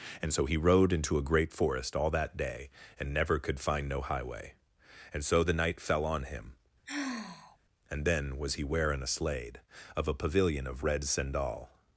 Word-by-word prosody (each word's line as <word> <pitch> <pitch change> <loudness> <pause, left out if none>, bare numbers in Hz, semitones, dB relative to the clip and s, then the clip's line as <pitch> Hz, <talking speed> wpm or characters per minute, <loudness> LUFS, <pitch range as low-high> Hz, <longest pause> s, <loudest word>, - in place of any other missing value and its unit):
And - - -1
so - - +3
he 80 +4 +1
rode 90 +3 +7
into 80 -2 +2
a 70 - 0
great 80 +2 +3
forest 65 0 0
all 80 - +2
that 80 -1 -1
day, - - -5 0.3
and 70 - -5
never 75 +1 +2
could 65 - -4
find 70 +1 -1
no 70 +1 -2
highway 60 -2 -6 0.6
and 75 0 -4
so 85 +2 +5
the 85 - +3
night 85 +1 0
fell 75 -1 +1
on 80 -3 -1
him, 70 - -11 1.3
and 75 0 -5
then 70 -6 +1
was 70 -1 -1
he 75 - -4
ware 75 +1 +1
in 70 -2 -2
a - - -7
slade, - - -2 0.4
of - - -1
a - - +2
pavilion 85 -9 +1
of 65 +4 -6
red 75 -2 +1
sendal. 70 -1 -1
75 Hz, 190 wpm, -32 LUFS, 70-80 Hz, 1.3 s, rode